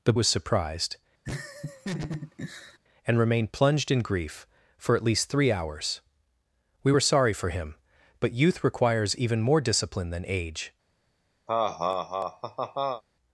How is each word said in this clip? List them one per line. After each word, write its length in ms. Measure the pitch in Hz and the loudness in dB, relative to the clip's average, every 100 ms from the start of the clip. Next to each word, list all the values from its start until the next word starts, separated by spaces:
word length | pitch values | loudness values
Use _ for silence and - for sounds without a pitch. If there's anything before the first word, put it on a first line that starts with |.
The 100 | - | 2
was 140 | 117 110 | 2 2
surprised, 680 | 104 - 107 80 80 - - _ _ - 139 587 571 - - 196 165 151 156 151 - - - - _ _ _ - | 0 0 0 0 -6 -8 -8 _ _ -12 -10 -12 -14 -14 -12 -8 -8 -6 -8 -10 -14 -14 -14 -20 _ _ _ 0
and 120 | 120 | 2
remained 340 | 113 117 107 | 4 2 -2
plunged 380 | - 139 147 - | 2 4 4 0
in 100 | 127 | -2
grief 460 | 107 95 78 - - _ _ _ | 0 -2 -4 -10 -20 _ _ _
for 180 | - 117 | 0 2
at 80 | |
least 240 | 113 107 - | 2 0 0
three 240 | 139 139 | 2 2
hours. 480 | 98 80 76 - - _ _ _ _ _ _ _ _ | 2 -4 -8 -8 -10 _ _ _ _ _ _ _ _
We 100 | 135 | 4
were 100 | 143 | 4
sorry 340 | - 147 123 | 6 4 4
for 160 | 98 92 | 2 -2
him, 240 | 85 76 - _ _ _ _ | -4 -6 -12 _ _ _ _
but 120 | 110 | -4
youth 300 | 117 165 - | 4 2 4
requires 540 | 139 - 120 113 101 - | -2 2 2 2 0 0
even 260 | 120 113 | 0 2
more 180 | 113 156 | 2 2
discipline 500 | 120 104 101 104 87 | 2 0 -2 -6 -4
than 140 | 87 90 | -6 -2
age. 440 | 92 82 80 - _ _ _ _ _ _ _ - 113 104 85 87 92 85 95 90 - 117 - 123 143 139 120 _ _ _ | -2 -4 -8 -12 _ _ _ _ _ _ _ -4 0 0 0 -2 -2 -4 -4 -6 -8 -12 -8 -6 -4 -4 -6 _ _ _